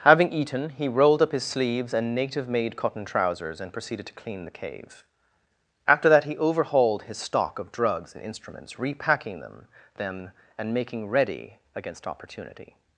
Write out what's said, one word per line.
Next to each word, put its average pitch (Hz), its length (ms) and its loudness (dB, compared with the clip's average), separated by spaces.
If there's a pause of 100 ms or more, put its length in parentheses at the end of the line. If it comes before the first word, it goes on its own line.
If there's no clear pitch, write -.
Having 160 280 8
eaten, 143 380 -2
he 143 180 -4
rolled 147 340 6
up 156 100 4
his 135 120 -2
sleeves 120 500 -2
and 117 220 0
native 135 340 -4
made 117 260 -2
cotton 107 300 -4
trousers 87 560 -2
and 92 100 -10
proceeded 107 360 -10
to - 60 -18
clean 95 320 -12
the - 120 -16
cave. - 460 -14 (840)
After 147 220 6
that 151 140 8
he 147 140 -6
overhauled 143 680 2
his 110 160 -12
stock - 400 -2
of 92 120 -10
drugs 98 440 -2
and - 80 -14
instruments, - 560 -14
repacking 127 640 -2
them 52 260 -18 (300)
them 95 340 -8 (260)
and 110 160 -4
making 117 360 -4
ready 104 500 -2 (160)
against 95 320 -10
opportunity. - 720 -14 (180)